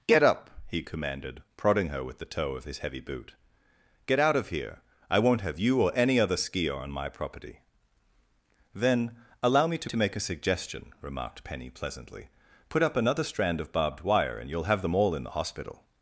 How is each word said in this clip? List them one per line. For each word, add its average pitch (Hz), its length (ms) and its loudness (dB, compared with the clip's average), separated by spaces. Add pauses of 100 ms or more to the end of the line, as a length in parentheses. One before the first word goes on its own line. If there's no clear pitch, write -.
"Get 156 160 8
up!" - 260 4 (180)
he 85 140 -4
commanded, 69 600 -8 (140)
prodding 101 320 4
her 69 140 -4
with 62 140 -10
the - 80 -10
toe 71 300 -4
of 64 80 -12
his 71 160 -10
heavy 67 200 -6
boot. 62 360 -10 (720)
"Get 131 120 2
out 151 160 4
of 123 140 0
here! 65 320 -6 (280)
I 98 100 6
won't 120 220 4
have 82 180 -4
you 123 220 2
or 90 120 4
any 127 260 4
other 92 180 2
skier 78 380 -2
on 67 140 -10
my 69 180 -6
property." - 520 -10 (1120)
"Then 117 440 0 (260)
allow 139 240 4
me 170 100 -4
to - 140 -8
to 120 140 -4
make 104 180 2
a 101 60 -4
suggestion," - 800 -4
remarked 65 420 -8
Penny 64 260 -10
pleasantly. 60 600 -12 (400)
"Put 160 120 2
up 156 140 0
another 131 280 2
strand 85 360 0
of 78 140 -8
barbed 76 260 0
wire 78 380 2
and 62 120 -10
you'll 85 220 -2
have 98 100 2
them 87 140 0
all 98 180 4
in 67 100 -6
the - 120 -10
hospital!" - 480 -8 (180)